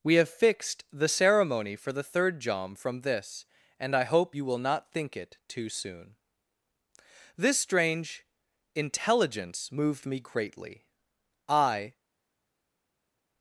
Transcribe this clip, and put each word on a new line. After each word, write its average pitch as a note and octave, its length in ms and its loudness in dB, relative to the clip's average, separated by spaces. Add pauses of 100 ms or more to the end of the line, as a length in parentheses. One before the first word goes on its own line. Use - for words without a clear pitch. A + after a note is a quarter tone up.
We D#3+ 120 4
have E3 140 6
fixed - 640 0
the D3+ 160 0
ceremony D#3 680 4
for - 160 -6
the C3+ 120 -6
third F3 360 0
jom G2 360 -4
from B2 280 -6
this, A#2 440 -4 (360)
and C3+ 160 -2
I B2+ 80 2
hope E3+ 320 2
you C#3+ 100 -6
will B2+ 140 -2
not C3 340 -2
think D3+ 240 -6
it F#2 220 -12 (100)
too A2+ 220 -8
soon." F#2 460 -12 (1200)
This B3 200 2
strange E3 720 -2 (480)
intelligence D3 1000 -2
moved C#3+ 360 -2
me C3+ 120 -4
greatly. - 680 -8 (640)
I B2+ 460 2 (1500)